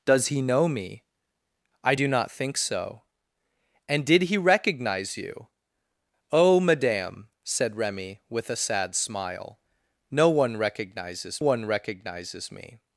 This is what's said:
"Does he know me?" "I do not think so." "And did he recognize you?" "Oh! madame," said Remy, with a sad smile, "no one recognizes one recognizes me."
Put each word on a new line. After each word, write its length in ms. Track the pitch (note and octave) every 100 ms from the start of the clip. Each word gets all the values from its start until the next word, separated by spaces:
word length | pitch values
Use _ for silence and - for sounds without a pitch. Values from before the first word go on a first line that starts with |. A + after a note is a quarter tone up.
"Does 220 | - C3+ -
he 140 | C#3+
know 260 | C3 B2+ E3+
me?" 360 | B2+ F#2 G#2+ _ _ _ _ _ _ _ _
"I 120 | -
do 140 | C3+ C#3
not 240 | C3 -
think 260 | - C3+ -
so." 460 | - F#2+ G2 A2 _ _ _ _ _ _ _ _ -
"And 180 | D3 C3+
did 180 | F3
he 140 | F3 G#3
recognize 800 | F3+ G3+ - C#3 A#2+ F#2+ G2 -
you?" 300 | - - A#2+ _ _ _ _ _ _ _ _
"Oh! 280 | D#3 F3+ F#3
madame," 720 | F3+ D#3 C3 G#2 F2+ F#2 G#2+ _
said 320 | - - A#2+ G#2+
Remy, 460 | G#2+ G2 F#2+ G2 _
with 200 | A#2 -
a 60 | A#2+
sad 400 | - G#2 F#2 -
smile, 640 | - G#2 F#2 F#2 - - _ _ _ _ _
"no 180 | C#3 E3
one 280 | D3+ B2+ A2
recognizes 840 | G#2+ - G2 G2 F2 F2+ F2+ -
one 280 | D3 A#2+ G#2+
recognizes 840 | G#2 - F#2+ G#2 F2 F2 F2+ -
me." 300 | G2 - A#2 _